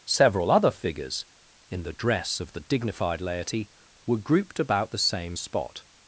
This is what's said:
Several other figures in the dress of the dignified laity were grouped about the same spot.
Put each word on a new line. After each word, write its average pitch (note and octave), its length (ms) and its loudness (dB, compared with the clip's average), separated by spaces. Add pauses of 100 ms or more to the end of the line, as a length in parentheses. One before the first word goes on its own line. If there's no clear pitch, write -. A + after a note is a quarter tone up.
Several G2+ 460 6
other G3 200 6
figures D2 540 -6 (440)
in F#2 140 -6
the E2 100 -8
dress G#2 460 -2
of A2+ 140 -8
the - 80 -10
dignified G2+ 600 -2
laity F2+ 480 -4 (360)
were A#2+ 120 2
grouped E3+ 420 0
about G#2 320 0
the G#2+ 60 -6
same F2 400 -2
spot. - 480 -6 (240)